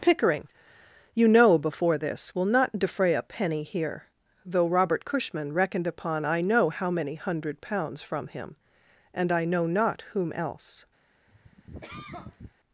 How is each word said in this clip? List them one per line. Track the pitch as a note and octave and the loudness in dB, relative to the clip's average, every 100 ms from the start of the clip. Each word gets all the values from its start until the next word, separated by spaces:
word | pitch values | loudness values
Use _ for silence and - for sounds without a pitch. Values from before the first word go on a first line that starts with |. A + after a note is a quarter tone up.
Pickering, | - E4 G#3 D3 - _ - - - - _ | 4 4 2 0 -6 _ -20 -20 -20 -20 _
you | - A3+ | 4 6
know | A3+ A#3+ D#3+ | 8 8 6
before | D3+ - E3+ D3+ | 2 0 0 0
this, | D3+ - - | -2 -6 -8
will | F3+ | -4
not | F#3 B3 C4 G3 | 0 2 2 0
defray | F#3+ - F#3 | -2 2 2
a | C#3 | 2
penny | - - F#3 D#3 | -2 -4 -2 -2
here; | D3+ F3 D#3 - - _ _ _ | -4 -4 -4 -6 -16 _ _ _
though | F#3 F3 E3+ | -4 0 2
Robert | F3+ F#3 E3 | 2 2 0
Cushman | - C#4 - D#3 D3 | -2 -4 -4 -6 -4
reckoned | D#3 F#3 F#3+ E3+ | 0 0 0 -4
upon | - E3+ D#3 | -6 -4 -2
I | D3+ E3+ | 0 0
know | F3+ A#3 E3 | 2 2 2
how | - F3+ | 0 -2
many | E3+ C#3+ | -2 -4
hundred | D#3 - E3 D3+ C#3+ | -6 -4 -4 -4 -8
pounds | - G3+ D3+ D3 | -6 -4 -4 -8
from | - D3+ - | -8 -8 -8
him, | C#3 F2 - _ _ _ _ _ | -10 -12 -16 _ _ _ _ _
and | - F3+ | -4 0
I | E3+ | 0
know | E3 F3+ E3 | 0 0 0
not | F#3 A3 - - | 0 0 -2 -6
whom | G#3 E3+ | -4 -4
else. | - D#3 - - - - _ _ _ _ _ - - - - - C6+ C6+ F5+ - _ - _ _ | -4 -6 -8 -16 -18 -20 _ _ _ _ _ -20 -20 -18 -16 -14 -14 -14 -14 -14 _ -20 _ _